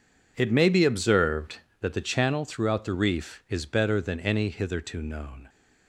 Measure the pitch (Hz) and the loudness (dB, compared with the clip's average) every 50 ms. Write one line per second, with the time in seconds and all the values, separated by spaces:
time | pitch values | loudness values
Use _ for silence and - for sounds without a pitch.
0 | _ _ _ _ _ _ _ - 123 107 113 143 165 190 180 185 165 143 120 95 | _ _ _ _ _ _ _ -2 0 2 4 4 4 6 6 6 4 4 2 2
1 | - 113 107 95 85 78 78 78 76 - - - _ _ _ _ - 92 - 95 | 2 4 6 6 6 4 0 -4 -6 -8 -16 -20 _ _ _ _ -6 -4 -4 -4
2 | 85 - - 127 127 131 143 151 151 - - - 110 110 110 107 107 - 95 87 | -6 -2 0 0 0 0 0 -4 -6 -8 -4 -2 0 0 0 -2 -2 -4 -2 2
3 | 104 101 90 80 76 - - - _ _ 101 85 78 - - 110 110 107 107 104 | 2 2 2 0 -4 -10 -18 -20 _ _ -6 -6 -6 -2 0 0 2 2 0 -2
4 | 87 95 87 82 85 104 107 107 107 101 - - 104 82 90 85 - - - 87 | -2 -4 -6 -2 -2 -2 0 0 -2 -2 -4 -4 -4 -4 -4 -6 -6 -8 -8 -8
5 | 78 78 76 76 73 69 67 67 67 67 _ _ _ _ _ _ _ | -8 -8 -8 -10 -10 -12 -14 -16 -20 -20 _ _ _ _ _ _ _